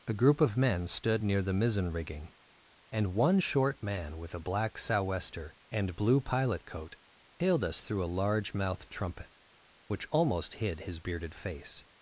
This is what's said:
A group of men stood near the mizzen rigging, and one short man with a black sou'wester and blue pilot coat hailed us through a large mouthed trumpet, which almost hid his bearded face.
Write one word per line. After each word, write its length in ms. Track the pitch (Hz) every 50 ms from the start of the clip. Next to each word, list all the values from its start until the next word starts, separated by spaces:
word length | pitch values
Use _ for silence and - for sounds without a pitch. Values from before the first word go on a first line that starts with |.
| _
A 80 | - 110
group 260 | 101 120 139 147 -
of 160 | 156 117 101
men 300 | 123 135 127 95 87 87
stood 360 | 90 - - - 113 110 110
near 200 | 110 101 98 98
the 100 | 92 95
mizzen 400 | 92 95 110 120 107 101 92 87
rigging, 400 | 82 82 82 78 76 76 78 82 - - - - - - - - - - - -
and 240 | - 110 107 92 90
one 240 | 104 127 165 190
short 460 | 196 180 - - 139 135 139 139 -
man 340 | - 104 101 95 85 78 80
with 160 | 82 85 -
a 80 | - 87
black 380 | 82 90 92 104 110 110 - -
sou'wester 760 | - - 113 104 98 95 95 95 - - - 85 76 78 - - - -
and 240 | - 107 98 92 87
blue 240 | - 104 110 131 139
pilot 440 | - - 127 127 135 127 95 82 -
coat 300 | - - 82 78 76 - - - - - - - - - -
hailed 240 | 175 190 185 143 101
us 160 | 82 76 -
through 240 | - - 110 98 90
a 120 | 85 87
large 380 | 92 98 104 107 107 101 - -
mouthed 340 | 101 98 95 92 - - -
trumpet, 460 | - - 101 90 - - - - - - - - - - - - - - - -
which 180 | 104 - - -
almost 420 | - 151 170 147 90 85 80 - -
hid 260 | - 113 101 85 80
his 200 | - 98 87 80
bearded 340 | - 90 87 82 82 80 -
face. 500 | - - 98 80 71 - - - - - - - -